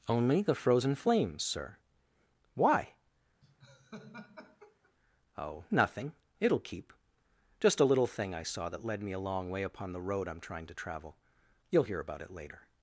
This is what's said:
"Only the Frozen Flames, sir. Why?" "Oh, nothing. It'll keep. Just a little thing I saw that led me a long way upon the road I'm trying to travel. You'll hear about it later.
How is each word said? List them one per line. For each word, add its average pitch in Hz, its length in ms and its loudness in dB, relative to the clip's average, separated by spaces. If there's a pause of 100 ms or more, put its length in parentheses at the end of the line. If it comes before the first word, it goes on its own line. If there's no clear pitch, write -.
"Only 120 340 4
the 165 140 2
Frozen 127 400 4
Flames, 139 480 2
sir. - 340 -6 (760)
Why?" 110 400 2 (2500)
"Oh, 76 340 -10
nothing. 135 420 2 (260)
It'll 202 200 4
keep. - 340 -10 (680)
Just - 200 4
a 147 60 8
little 131 220 4
thing 95 260 -4
I 82 100 -8
saw 85 280 -6
that 92 140 -10
led 107 180 -4
me 101 80 -4
a 92 80 -4
long 95 320 -4
way 95 120 -2
upon 95 300 -8
the 90 80 -6
road 95 260 -2
I'm 80 140 -8
trying 82 260 -10
to - 60 -16
travel. 80 440 -10 (520)
You'll 165 140 4
hear 104 180 -4
about 76 220 -8
it - 100 -14
later. 76 380 -16 (140)